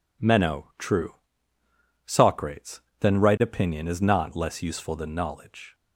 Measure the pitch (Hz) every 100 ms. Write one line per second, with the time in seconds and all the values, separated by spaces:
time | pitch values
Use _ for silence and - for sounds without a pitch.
0 | _ _ 113 113 85 73 - - - 95
1 | - _ _ _ _ _ _ _ _ _
2 | - - 113 - 73 71 - - _ _
3 | 104 98 104 104 - - 90 78 82 87
4 | 98 98 78 85 80 - 85 78 - 80
5 | 78 78 80 76 - - - _ _